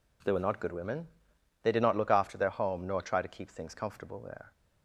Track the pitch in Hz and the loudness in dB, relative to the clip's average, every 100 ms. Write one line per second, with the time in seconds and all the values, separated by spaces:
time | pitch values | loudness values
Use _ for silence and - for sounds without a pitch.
0 | _ _ 98 95 98 110 85 87 92 143 | _ _ 0 2 2 -2 -4 -4 -6 -6
1 | 165 _ _ _ _ _ 113 113 113 104 | -8 _ _ _ _ _ 2 4 4 4
2 | 107 104 98 98 98 - 101 90 90 95 | 4 4 4 0 0 2 -2 -2 -2 -2
3 | - 92 90 - 95 - 80 - 107 - | 0 -2 -2 -10 -12 -10 -12 -8 -8 -8
4 | - 98 - - - _ _ _ | -14 -12 -12 -14 -16 _ _ _